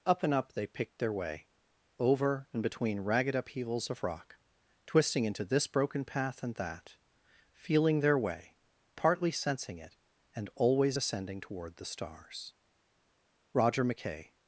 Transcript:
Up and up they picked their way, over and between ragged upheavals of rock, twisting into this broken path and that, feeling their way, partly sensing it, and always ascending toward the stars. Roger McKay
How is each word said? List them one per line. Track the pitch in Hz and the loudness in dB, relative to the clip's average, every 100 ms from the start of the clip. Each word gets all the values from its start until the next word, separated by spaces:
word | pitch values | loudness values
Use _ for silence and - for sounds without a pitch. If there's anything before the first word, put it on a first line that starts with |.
Up | - 180 | 2 2
and | 160 | 4
up | 143 - | 2 0
they | - | -6
picked | 104 - 117 - | -6 -4 -6 -2
their | 117 | -2
way, | 101 85 76 _ _ _ _ _ - | 0 -4 -6 _ _ _ _ _ 0
over | 123 135 139 139 135 | 4 4 2 -2 -4
and | 117 | -2
between | 110 - 117 101 | -2 0 -2 0
ragged | 98 117 131 | 2 2 2
upheavals | 131 - 135 117 120 - | -2 -4 -8 -4 -4 -4
of | 127 | -4
rock, | 90 82 - - _ _ _ _ - | -4 -4 -12 -20 _ _ _ _ 2
twisting | 156 - 143 | 4 4 0
into | 110 101 | -2 -2
this | 98 143 - | 0 0 0
broken | 139 139 143 | 0 0 -2
path | 135 143 131 - | -4 -4 -4 -6
and | 123 | -8
that, | 113 90 82 - - _ _ _ _ _ | -6 -6 -8 -16 -20 _ _ _ _ _
feeling | _ - 151 160 151 | _ 2 4 4 4
their | 147 143 | 4 4
way, | 104 82 - _ _ _ _ | 2 -4 -12 _ _ _ _
partly | - 160 175 175 | 0 2 2 -2
sensing | - - 135 - 87 | -2 -4 -4 -6 -12
it, | 80 _ _ _ _ | -14 _ _ _ _
and | - 104 | -8 -8
always | - 123 135 139 | 0 2 4 2
ascending | 135 - 101 95 98 | 0 -4 -4 -6 -10
toward | - 95 85 85 | -10 -10 -10 -12
the | |
stars. | - - 80 78 - - - _ _ _ _ _ _ _ _ _ _ | -14 -10 -10 -12 -16 -16 -16 _ _ _ _ _ _ _ _ _ _
Roger | - 117 123 | 2 4 4
McKay | 123 120 104 78 80 _ | 0 -2 -6 -8 -14 _